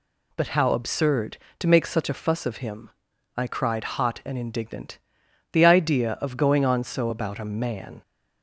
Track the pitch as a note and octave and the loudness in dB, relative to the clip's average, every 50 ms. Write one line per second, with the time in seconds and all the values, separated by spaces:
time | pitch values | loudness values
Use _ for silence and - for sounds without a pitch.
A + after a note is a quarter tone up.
0 | _ _ _ _ _ _ _ - D3 - - D3+ C3+ B2+ - B2 A#2 - - - | _ _ _ _ _ _ _ -4 -4 0 2 2 2 2 2 0 -2 -6 -2 0
1 | D#3+ D3+ C#3+ B2 G#2+ - - - - - _ _ - E3+ E3+ E3+ E3 - - E3+ | 2 2 2 0 -2 -4 -10 -16 -20 -20 _ _ 2 4 6 4 4 2 -2 -2
2 | - - C#3 - - - D#3+ - - B2 A2+ - B2+ A2+ G#2 G#2+ A2+ - _ _ | -2 -2 -6 -2 0 -2 -2 0 -2 -6 -6 -4 -8 -8 -8 -8 -12 -20 _ _
3 | _ _ _ _ _ _ _ - B2+ A#2+ - - C#3 A#2+ A2+ A2 A2 - - - | _ _ _ _ _ _ _ -6 -6 -6 -4 -2 -2 -2 -2 -2 -4 -6 -4 -2
4 | C3 A#2+ A#2 - _ - C3+ B2 A#2+ A#2 A2 A#2+ A2+ - - - - - - _ | -2 -2 -2 -4 _ -8 -6 -4 -6 -4 -4 -6 -6 -6 -8 -10 -10 -12 -16 _
5 | _ _ _ _ _ _ _ _ _ _ - C3+ D#3+ E3+ F3 F#3 D#3+ D3+ D3 B2+ | _ _ _ _ _ _ _ _ _ _ 4 6 8 8 8 6 4 2 2 2
6 | A#2 A2+ G#2+ - - C#3 B2 B2+ D3 C#3 C#3+ D3 C3+ C3 B2+ B2 B2 - - - | 2 0 -2 -4 -4 -6 -2 0 2 4 4 4 4 2 2 0 -2 -4 -4 -4
7 | A#2+ A#2 A2+ A#2 A2+ G2 G#2 G#2+ G#2+ G#2+ G#2 G#2+ A#2+ A#2+ A2+ F#2+ - - - - | -4 -4 -2 -4 -4 -6 -4 -6 -6 -6 -4 -2 -2 -4 -4 -6 -8 -12 -14 -16
8 | _ _ _ _ _ _ _ _ | _ _ _ _ _ _ _ _